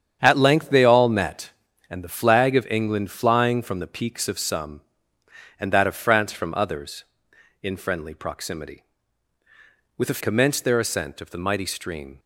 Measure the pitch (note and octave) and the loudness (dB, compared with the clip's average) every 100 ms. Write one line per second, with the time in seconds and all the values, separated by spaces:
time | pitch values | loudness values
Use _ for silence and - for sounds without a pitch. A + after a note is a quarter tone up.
0 | _ _ C3 C3+ C3+ D#3 - C3+ B2 A#2+ | _ _ 4 6 4 4 4 6 8 8
1 | B2 G#2+ E2 - - _ _ _ _ F#2 | 6 2 -2 -8 -20 _ _ _ _ -12
2 | F2 - A#2 A2+ C3 C3 - A2 A2 G#2 | -12 0 4 6 4 2 0 -2 -2 -2
3 | G2 - A#2 A#2+ A#2+ A#2+ A2 F#2 E2+ - | -4 0 2 4 2 0 -4 -8 -8 -8
4 | A#2 - - G2 - F2 D2+ D2 _ _ | -8 -6 -8 -6 -6 -6 -8 -16 _ _
5 | _ _ _ - - _ G2+ G2 G2 - | _ _ _ -20 -20 _ 0 2 2 0
6 | - A2 G#2 - E2+ F2 G2 D2+ C#2+ - | 2 2 2 -6 -6 -4 -4 -6 -10 -18
7 | _ _ _ _ _ _ G2+ F#2+ - F2 | _ _ _ _ _ _ -8 -6 -6 -6
8 | D#2 D2+ D#2+ - - E2 D2+ C#2+ _ _ | -8 -10 -12 -10 -10 -10 -12 -16 _ _
9 | _ _ _ _ _ _ _ _ _ - | _ _ _ _ _ _ _ _ _ -6
10 | B2+ C3+ - A2 C3+ C#3+ C3 A#2+ A2 F#2+ | -4 -4 -2 0 0 0 -2 0 -2 -6
11 | D2 - - F2 F#2 G2+ F#2 - G2 D#2+ | -8 -12 -14 -8 -4 -4 -4 -8 -10 -10
12 | C#2 C#2 | -12 -18